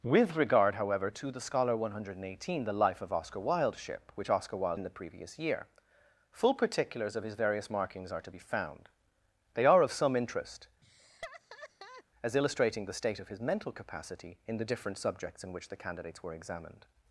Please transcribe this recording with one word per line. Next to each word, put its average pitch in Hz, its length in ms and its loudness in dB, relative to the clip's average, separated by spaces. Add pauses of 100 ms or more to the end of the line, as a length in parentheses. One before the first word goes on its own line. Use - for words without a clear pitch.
With 170 320 6
regard, 110 380 8
however, 101 380 0
to - 180 -8
the 127 120 -8
scholar 123 360 2
one 110 140 -2
hundred 101 320 -8
eighteen 123 400 -4
The 104 100 -2
Life 101 300 4
of 92 100 -4
Oscar 85 260 -2
Wilde 135 380 2
ship - 380 -10
which 101 160 -2
Oscar 98 260 0
Wilde 90 220 0
in 95 100 -4
the 90 60 -6
previous 87 480 -12
year 156 300 -2 (600)
full 254 240 4
particulars 123 640 0
of 101 80 -2
his 110 120 -6
various 104 340 2
markings 95 420 -4
are 82 80 -4
to 92 120 -12
be 92 100 -14
found. 87 500 -6 (640)
They 120 140 4
are 175 160 10
of 131 100 2
some 131 240 2
interest, - 520 -4 (1500)
as 117 140 -2
illustrating 117 480 0
the 95 80 -8
state 107 260 -4
of 95 80 -12
his 95 140 -12
mental 147 320 -4
capacity 87 640 -12 (100)
in 113 120 -4
the 113 60 -2
different 107 320 -4
subjects 90 460 -4
in 95 80 -10
which 90 160 -10
the - 100 -12
candidates 85 460 -10
were 82 120 -8
examined. 82 520 -12 (240)